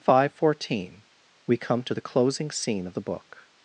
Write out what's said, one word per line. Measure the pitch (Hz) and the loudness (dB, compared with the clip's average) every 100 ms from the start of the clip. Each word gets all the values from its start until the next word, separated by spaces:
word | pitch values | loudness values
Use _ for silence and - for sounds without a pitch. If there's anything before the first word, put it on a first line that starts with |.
Five | - 131 143 | 6 4 4
fourteen, | - 160 147 - 120 90 92 _ _ _ _ | 2 0 0 -4 -6 -6 -14 _ _ _ _
we | - 117 | -2 -2
come | - 120 | 0 -2
to | 123 | -2
the | 113 | -6
closing | - 135 123 135 151 | -2 2 2 0 -8
scene | - - 101 90 | -6 -4 -4 -4
of | |
the | 92 | -8
book. | 98 90 _ - - _ | -8 -10 _ -20 -20 _